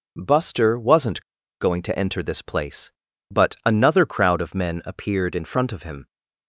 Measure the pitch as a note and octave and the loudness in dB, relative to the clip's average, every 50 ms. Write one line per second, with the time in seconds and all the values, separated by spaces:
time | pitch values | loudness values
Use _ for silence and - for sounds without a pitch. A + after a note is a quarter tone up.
0 | _ _ _ - F#2 F#2 C#3+ D#3+ E3 - - - A2+ A2 A#2 A#2+ A2 A#2 D3+ E3 | _ _ _ -12 0 2 2 2 2 0 0 2 2 2 2 0 4 4 4 4
1 | - A#2+ E2+ - _ _ _ _ _ _ _ _ - F#2 F2 F2 F2 - - - | 4 -2 -4 -6 _ _ _ _ _ _ _ _ -2 0 0 -2 -4 -4 -2 -2
2 | G2 F#2 - F#2 D#2+ E2+ D#2 - - - - F2 D2+ C#2+ - - - - _ _ | -2 -2 -2 -4 -4 -4 -4 -4 -6 -2 -4 -4 -4 -4 -8 -10 -10 -10 _ _
3 | _ _ _ _ _ _ G2+ G#2+ F#2+ - - _ _ A2+ A2 G#2+ A#2+ C#3+ D#3 F#3 | _ _ _ _ _ _ 2 2 2 2 2 _ _ 2 4 6 4 4 6 4
4 | E3 - - - G2+ F#2 F2+ E2 F2 D#2 - F#2+ F#2 F2 E2 E2+ - - - - | 2 2 0 0 2 2 2 0 -2 -4 -2 -4 -2 -2 -4 -6 -8 -10 -12 -8
5 | - G#2 G2+ F#2+ F#2 F2 E2+ F2 E2 - - C3 B2+ B2 A2 F2 - D#2+ D2+ C#2 | -6 -2 -2 0 -2 -2 -2 -4 -8 -4 -2 -2 -2 -2 -6 -10 -10 -12 -12 -12
6 | C2 _ _ _ _ _ _ _ _ | -16 _ _ _ _ _ _ _ _